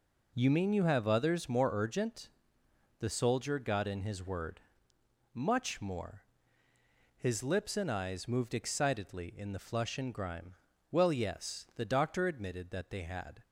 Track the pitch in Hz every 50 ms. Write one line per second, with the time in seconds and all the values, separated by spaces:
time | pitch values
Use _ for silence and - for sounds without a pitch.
0 | _ _ _ _ _ _ _ 123 123 135 143 165 185 202 208 208 180 165 151 123
1 | 104 107 107 117 131 160 170 170 - - 120 120 131 120 - 104 107 113 - 190
2 | 214 226 - - - - _ _ _ _ _ _ _ _ _ _ _ _ _ _
3 | 117 107 - - 127 120 127 131 127 139 143 143 120 113 104 101 104 101 101 98
4 | 98 107 104 92 92 92 95 85 82 80 85 - - _ _ _ _ _ _ _
5 | _ _ _ _ _ _ _ 117 131 202 240 254 - - - - 104 98 92 85
6 | 85 87 95 - _ _ _ _ _ _ _ _ _ _ _ _ _ _ _ _
7 | _ _ _ _ - 127 117 104 123 131 175 208 208 - - 208 202 160 110 98
8 | 92 92 95 90 - - 117 127 123 113 - 113 - - - - 147 139 135 107
9 | 95 - - 92 87 87 - - 101 101 98 92 - - - 117 117 - - -
10 | 131 127 107 - 98 90 85 85 85 90 92 _ _ _ _ _ _ _ - 160
11 | 180 180 151 123 110 95 85 - - - - - - _ _ - 117 98 131 135
12 | 151 - - 185 180 185 160 127 101 92 87 90 90 90 - 92 - _ - 98
13 | 87 80 90 90 - - - - - _